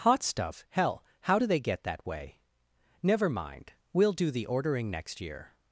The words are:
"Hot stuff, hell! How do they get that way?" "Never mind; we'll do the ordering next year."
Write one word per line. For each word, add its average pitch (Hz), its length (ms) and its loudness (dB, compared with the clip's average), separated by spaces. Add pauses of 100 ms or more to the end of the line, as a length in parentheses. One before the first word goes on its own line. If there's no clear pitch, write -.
"Hot 240 220 4
stuff, - 460 -4
hell! 156 360 0 (240)
How 190 80 6
do 240 100 2
they 190 140 2
get 117 240 -2
that 85 240 -6
way?" 76 320 -8 (640)
"Never 202 260 2
mind; 76 440 -6 (200)
we'll 202 200 4
do 170 180 0
the 120 160 -2
ordering 127 460 -2
next - 280 -8
year." 78 340 -10 (180)